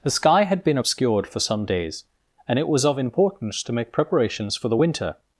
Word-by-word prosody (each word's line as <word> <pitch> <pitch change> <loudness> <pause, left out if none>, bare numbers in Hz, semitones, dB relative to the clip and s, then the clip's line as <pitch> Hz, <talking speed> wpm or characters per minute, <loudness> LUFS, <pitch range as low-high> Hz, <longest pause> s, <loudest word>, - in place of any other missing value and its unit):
The 140 - 0
sky 195 +10 +5
had 195 -2 -1
been 155 -6 +2
obscured 120 -4 +1
for - - -7
some 105 -1 0
days, 85 -5 -4 0.4
and 120 - 0
it 155 - -1
was 145 -3 +2
of 145 -1 +2
importance 125 - -1
to 125 - -7
make 115 0 -3
preparations 110 -8 -1
for 125 - -4
the 115 - +1
winter. 155 +4 0
125 Hz, 210 wpm, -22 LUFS, 110-155 Hz, 0.4 s, sky